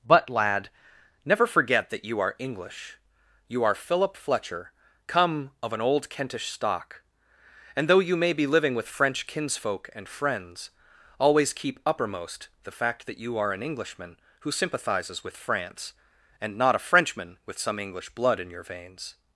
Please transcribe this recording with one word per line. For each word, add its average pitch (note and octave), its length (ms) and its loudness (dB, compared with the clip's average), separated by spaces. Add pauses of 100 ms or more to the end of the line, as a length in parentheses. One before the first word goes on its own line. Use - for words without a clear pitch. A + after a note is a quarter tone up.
But, D#3 240 6
lad, G#2 400 2 (560)
never G#3+ 200 4
forget B2+ 440 2
that G#2 160 -8
you A2 140 -2
are G2 200 0
English. A2 600 -10 (480)
You A#2+ 160 0
are G#2 120 4
Philip F#3 420 0
Fletcher, F#2 540 -2 (360)
come D#3+ 440 2 (100)
of A2+ 120 -4
an A2 80 -2
old C3 280 2
Kentish B2+ 400 -6
stock; - 540 -4 (720)
and D3+ 120 2
though F#3 120 8
you F3+ 160 2
may E3+ 180 2
be D3 140 2
living D3 260 4
with A2+ 140 -2
French - 400 0
kinsfolk B2 680 -4
and G2 160 -14
friends, G2 640 -6 (480)
always D3 340 6
keep - 320 -6
uppermost G#2 640 -4 (160)
the G2 80 -12
fact - 340 -4
that - 140 -10
you A#2 180 -4
are G#2 160 0
an F#2+ 100 -6
Englishman G#2 540 -8 (220)
who D3 120 -6
sympathizes G2 720 -4
with - 140 -12
France, - 560 -6 (460)
and G#2+ 180 -6
not B2 180 4
a G2+ 40 0
Frenchman - 680 2
with - 140 -10
some G#2+ 180 -4
English G2 380 -8
blood A#2 240 2
in F2+ 100 -8
your F2 140 -14
veins. F2+ 520 -14 (200)